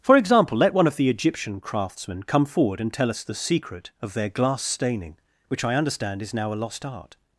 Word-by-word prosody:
For 265 +1 +9
example, 240 -5 +5
let 195 - +5
one 185 -4 +6
of 150 - -1
the 140 -3 +2
Egyptian 110 -6 -1
craftsmen 95 -2 -6
come 145 +5 +3
forward 110 -8 0
and 110 0 -3
tell 130 -2 0
us 110 - -7
the 110 - -9
secret 100 - -3
of 105 -4 -8
their 105 -2 -2
glass 130 +6 0
staining, 105 - -3 0.3
which - - -3
I 120 +2 0
understand 110 -9 -2
is 110 0 -9
now 105 -1 -3
a - - -5
lost 115 +6 -7
art. 135 -3 -13
115 Hz, 220 wpm, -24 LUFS, 105-145 Hz, 0.3 s, For